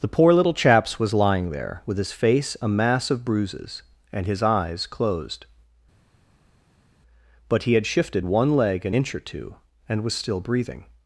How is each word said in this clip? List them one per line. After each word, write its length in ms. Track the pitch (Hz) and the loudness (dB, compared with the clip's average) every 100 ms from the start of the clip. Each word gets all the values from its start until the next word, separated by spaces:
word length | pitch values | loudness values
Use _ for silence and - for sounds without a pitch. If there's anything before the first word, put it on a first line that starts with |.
The 60 | - | -2
poor 260 | - 165 | 4 6
little 220 | 175 175 | 6 4
chaps 440 | 160 139 113 - - | 2 6 6 4 -4
was 140 | 110 | 0
lying 380 | 107 101 95 90 | 2 4 2 -2
there, 320 | 71 52 87 | -6 -8 -10
with 120 | - 98 | -6 -4
his 140 | 98 | -4
face 460 | - 113 131 143 - | 0 2 2 0 -6
a 60 | 113 | -2
mass 440 | 104 117 127 - | 0 2 0 -2
of 120 | 127 | -4
bruises, 600 | 120 107 101 - - - - _ _ | 0 -2 -2 -8 -14 -16 -20 _ _
and 140 | 104 | -6
his 160 | 90 98 | -4 0
eyes 460 | 110 107 85 85 - | 2 2 -2 -6 -10
closed; 580 | - 113 87 69 - - _ _ _ _ _ _ _ _ _ _ _ _ _ _ _ _ _ _ _ _ | -4 -2 -2 -6 -14 -18 _ _ _ _ _ _ _ _ _ _ _ _ _ _ _ _ _ _ _ _
but 160 | 110 | 0
he 100 | 120 | 4
had 120 | 113 107 | 2 2
shifted 400 | - 165 98 | -2 0 -4
one 320 | 90 104 135 147 | 0 0 2 2
leg 280 | 107 92 | 2 0
an 120 | 98 | -2
inch 200 | 110 139 | -2 -2
or 60 | 87 | -8
two, 360 | - 76 57 - _ _ - | -12 -12 -14 -16 _ _ -6
and 140 | 110 | -4
was 100 | 110 | -4
still 260 | - - 92 | -6 -4 -4
breathing. 460 | 95 123 117 62 - _ | -2 -4 -4 -12 -18 _